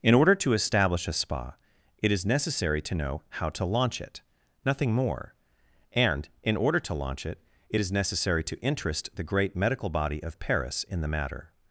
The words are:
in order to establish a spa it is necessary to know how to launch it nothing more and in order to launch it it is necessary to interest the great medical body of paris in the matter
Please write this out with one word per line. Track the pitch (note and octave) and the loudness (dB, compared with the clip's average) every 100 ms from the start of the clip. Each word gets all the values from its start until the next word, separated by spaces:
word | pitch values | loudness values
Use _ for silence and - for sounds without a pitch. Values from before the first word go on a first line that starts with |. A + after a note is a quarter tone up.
in | A2+ | 8
order | A#2+ D#3 | 8 8
to | G3 C#3 | 4 2
establish | A2 - G#2+ F#2+ F2 - | 0 2 4 4 2 -2
a | |
spa | E2+ - C#2+ B1 - _ _ _ _ | -4 -4 -6 -6 -14 _ _ _ _
it | G#2+ | 0
is | G2+ | 2
necessary | F#2 C#3 D#3 - E2+ D2+ | 0 0 -2 -2 0 -2
to | - | -2
know | E2+ C#2 D2 _ | -4 -2 -6 _
how | - D#2+ | -6 -6
to | - | -2
launch | F2+ A2+ B2+ - | -2 0 0 -2
it | - - _ _ _ _ | -12 -14 _ _ _ _
nothing | C3+ C#3 C3+ | -4 0 0
more | A2+ B2+ C2 - _ _ _ _ _ _ | 2 0 -4 -8 _ _ _ _ _ _
and | A#2+ A#2+ C#2 - _ | 2 2 0 -6 _
in | A2 G#2 | -2 2
order | B2 D#3+ | 2 0
to | - | -2
launch | D2+ C2+ C2+ | -4 -4 -4
it | D#2+ - _ _ _ | -8 -10 _ _ _
it | G#2+ | -2
is | F#2 | 0
necessary | G2 F#2+ F#2 G2 E2 | 0 0 -2 0 0
to | - F#2+ | 0 -4
interest | B2+ D3 D#2+ C#2+ - | -2 -2 -2 -4 -8
the | - | -10
great | E2 G2 G2 | -2 0 0
medical | F2+ G#2 B2+ G2+ | 0 0 0 -2
body | D#2 D2+ D2+ | -2 -2 -4
of | D#2+ - | -8 -8
paris | - G#2+ C2 - - | -2 -2 -2 -6 -6
in | F2 | -4
the | D2+ | -2
matter | D2+ C#2 - - _ _ | -2 -4 -8 -16 _ _